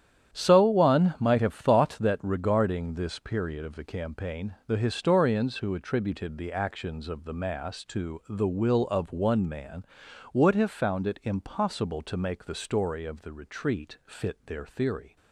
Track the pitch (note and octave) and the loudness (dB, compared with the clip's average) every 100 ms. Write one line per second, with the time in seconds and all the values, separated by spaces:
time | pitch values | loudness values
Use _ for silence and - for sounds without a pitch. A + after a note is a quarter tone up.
0 | _ _ _ - - F3+ G#3+ G3+ D#3+ C#3 | _ _ _ -4 8 8 8 6 6 6
1 | F3+ - A#2 A#2+ A2 - - A2+ D3 - | 4 2 2 4 2 0 4 6 4 2
2 | A2 G2 G2 F#2+ G2+ G#2+ G#2 F2 E2+ E2 | 0 0 -2 -2 2 2 2 0 -4 -4
3 | F2 - - A2 E2+ D2+ D#2 D2+ D#2 F#2 | -6 -6 -6 -4 -4 -6 -8 -10 -10 -8
4 | E2 D2+ F#2 D#2+ G2+ F#2+ - A2 A#2 - | -8 -8 -8 -6 -8 -12 -4 0 0 0
5 | - F#3 C#3+ G#2+ B2+ - G#2 F2+ - B2+ | 2 4 4 2 0 -2 -4 -4 -2 -2
6 | G2+ F2+ F2 D#2 E2+ F2 G2 - F#2 D#2+ | -2 -4 -8 -8 -6 -4 -4 -4 -8 -8
7 | D#2 D#2 E2 E2 F#2 D2+ D#2+ - - G#2+ | -8 -10 -8 -6 -6 -6 -8 -12 -8 -6
8 | E2+ D#2+ - G2+ G2+ F#2 A#2 A#2+ - G2 | -6 -8 -10 -2 -2 0 2 2 2 -2
9 | E2+ E2+ G#2 A2+ F2 D2+ C2+ F2 - - | -2 -2 2 2 0 -4 -10 -14 -16 -20
10 | - - - A#2+ E3 G3+ A3 - A2 F#2+ | -20 -20 -4 4 4 4 0 0 -2 0
11 | F#2+ - A2+ G2 - - G#3 - F#2 D#2 | -2 -4 -4 -4 -4 -4 -4 -2 -4 -4
12 | - F#2 F#2 F2+ - E2 - A2 F#2 D#2+ | -6 -4 -4 -6 -8 -10 -2 0 0 -4
13 | D#2+ D#2 E2 D2+ D2 - D3+ G2 D2+ - | -8 -10 -12 -14 -14 -6 -4 -4 -6 -18
14 | _ - G2 - - D#2 C#2+ - C3 D#2 | _ -8 -6 -6 -10 -10 -10 -4 -4 -4
15 | C2 _ _ | -10 _ _